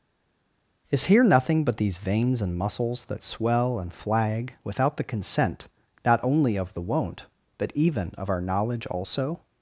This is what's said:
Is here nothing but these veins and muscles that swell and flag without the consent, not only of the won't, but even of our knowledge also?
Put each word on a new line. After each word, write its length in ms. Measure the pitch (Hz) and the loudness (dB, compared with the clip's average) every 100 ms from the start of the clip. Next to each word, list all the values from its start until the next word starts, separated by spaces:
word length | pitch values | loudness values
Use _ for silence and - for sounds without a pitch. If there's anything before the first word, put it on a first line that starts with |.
| _ _ _ _ _ _ _ _ _ | _ _ _ _ _ _ _ _ _
Is 140 | 135 - | -2 4
here 180 | 214 | 6
nothing 400 | 240 131 - 160 | 8 4 4 0
but 140 | 143 110 | 0 0
these 200 | 104 90 | -2 -2
veins 460 | 95 107 123 123 | -2 0 0 0
and 120 | 95 87 | -2 -2
muscles 500 | 104 - 120 120 - | -2 -2 -4 -4 -8
that 180 | - | -8
swell 560 | - - 113 120 123 117 | -8 -2 0 2 0 -2
and 120 | 87 | -6
flag 640 | - 104 110 110 110 123 - | -8 0 2 2 -2 -6 -10
without 320 | 104 101 135 - | -8 0 0 0
the 80 | |
consent, 640 | - 110 - - 110 - - _ _ _ | -4 -4 -2 0 0 -2 -16 _ _ _
not 140 | 117 117 | 2 2
only 340 | 127 151 135 101 | 4 2 2 0
of 160 | 92 | -4
the 80 | - | -6
won't, 440 | 90 147 92 92 - _ _ - | -4 -2 -2 -8 -20 _ _ -6
but 140 | 104 | -4
even 380 | 143 165 135 90 - | 0 0 0 -4 -6
of 120 | 98 | -2
our 120 | 90 | -2
knowledge 440 | 90 95 113 120 - | 0 0 0 -4 -4
also? 520 | 90 95 - 135 170 _ _ | -6 -2 -2 -4 -6 _ _